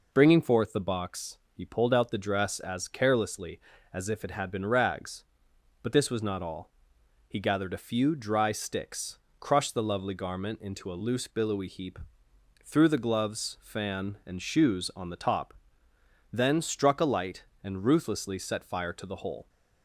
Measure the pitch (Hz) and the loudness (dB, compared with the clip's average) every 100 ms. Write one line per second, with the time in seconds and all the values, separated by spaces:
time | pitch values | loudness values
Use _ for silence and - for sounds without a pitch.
0 | _ 131 147 165 - 117 104 107 92 92 | _ 8 8 8 6 2 2 -2 -2 -4
1 | 90 - - - _ - 92 - 120 123 | -4 -10 -12 -16 _ -14 -8 0 2 4
2 | 120 110 98 101 101 - 87 92 - - | 2 -2 -2 0 0 -4 -8 -8 -8 0
3 | 131 127 95 - 85 80 - - _ 92 | 2 4 0 -6 -12 -12 -20 -20 _ -8
4 | 95 107 92 101 92 98 98 123 110 76 | -6 -6 -6 -6 -6 -4 0 2 2 -2
5 | - - _ _ _ _ _ _ - 147 | -10 -16 _ _ _ _ _ _ 2 2
6 | 139 120 104 95 85 80 - _ _ _ | 2 -2 -2 -4 -6 -8 -12 _ _ _
7 | _ _ _ 107 104 98 92 101 - 117 | _ _ _ -2 0 0 -2 -8 -4 0
8 | 139 160 104 107 107 104 - 104 - - | 2 0 0 2 2 0 -4 -6 -6 -10
9 | - - _ _ - 143 - 120 110 101 | -10 -12 _ _ 2 2 2 -2 -2 -2
10 | 95 95 92 92 101 113 101 98 98 87 | -4 -6 -6 -4 -6 -8 -10 -8 -8 -6
11 | 110 123 - - 110 101 95 - 92 - | -2 -2 -4 -2 0 -2 -4 -8 -10 -10
12 | - _ _ _ _ _ - 147 160 151 | -18 _ _ _ _ _ 0 6 6 6
13 | 117 110 107 107 - - - 110 104 95 | 2 0 0 -4 -8 -10 -8 -4 -2 -2
14 | 98 104 - 90 - 156 151 92 - - | -4 -8 -10 -8 0 4 4 2 -4 -8
15 | 90 87 - 95 71 - _ _ _ _ | -10 -4 0 0 -4 -16 _ _ _ _
16 | _ _ _ 107 127 160 160 - 143 139 | _ _ _ 0 2 2 -2 2 2 4
17 | 160 101 92 - - _ 104 95 107 160 | 2 2 -2 -10 -20 _ -8 -2 2 2
18 | - 101 - 95 - 101 - 95 87 - | 2 -6 -4 -6 -4 -6 -4 -4 -4 -8
19 | 95 92 95 58 - _ _ _ | -12 -8 -8 -10 -14 _ _ _